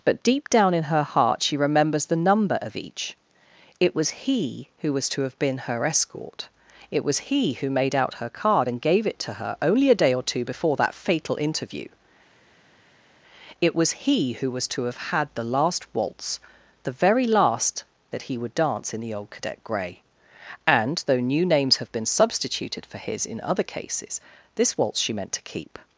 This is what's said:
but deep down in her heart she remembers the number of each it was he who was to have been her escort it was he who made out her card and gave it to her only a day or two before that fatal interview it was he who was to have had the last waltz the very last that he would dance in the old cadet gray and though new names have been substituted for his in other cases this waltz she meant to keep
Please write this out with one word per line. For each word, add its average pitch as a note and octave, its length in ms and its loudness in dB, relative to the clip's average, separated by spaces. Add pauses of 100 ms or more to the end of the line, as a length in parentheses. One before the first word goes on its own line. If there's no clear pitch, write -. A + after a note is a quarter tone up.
but - 200 2
deep C4+ 260 2
down G3 240 6
in E3 100 2
her D3+ 200 2
heart B2+ 400 2
she - 140 -2
remembers D3+ 480 2
the E3+ 100 0
number F3+ 460 2
of A2+ 140 -10
each - 400 -10 (640)
it - 160 2
was D#3 160 2
he C#3 560 -4 (140)
who D3+ 120 0
was C3+ 160 -2
to - 120 -4
have - 180 -4
been C3 200 0
her A#2+ 260 -4
escort - 640 -4 (400)
it D3+ 140 0
was C#3+ 160 0
he C4 340 0
who C3+ 160 -4
made C3+ 260 0
out C3 200 0
her A#2 140 -8
card F3+ 400 2
and B2 140 -4
gave G#3+ 260 2
it - 140 -4
to A2 140 -8
her G#2+ 260 -6
only B3+ 300 4
a A#3 40 8
day C3+ 200 4
or B2+ 80 -2
two B2 220 -4
before C3+ 320 0
that - 180 2
fatal - 420 -2
interview - 500 -4 (1700)
it E3+ 140 2
was D#3+ 180 2
he F3+ 400 0
who C3 180 -2
was B2 180 -6
to - 140 -4
have A#2+ 140 -4
had D3+ 380 -2
the A#2 80 -4
last C#3 500 0
waltz - 460 -4 (460)
the C3 80 -2
very A3 340 4
last F3+ 560 2 (280)
that A#2 120 -8
he B2+ 140 -6
would A#2 180 -6
dance C3 380 -2
in A2 80 -6
the A2+ 120 -8
old G#2 180 -8
cadet - 320 -10
gray F#2+ 380 -6 (640)
and C3+ 420 2
though C3 120 4
new C#3 260 0
names C#3+ 320 4
have - 160 -10
been A2 120 -4
substituted - 840 -2
for - 100 -16
his - 280 -6
in A2+ 160 -8
other F#3 220 -2
cases - 580 -8 (340)
this B3 220 0
waltz A#2+ 220 0
she - 140 -2
meant G2 200 -6
to - 80 -8
keep - 380 -12 (200)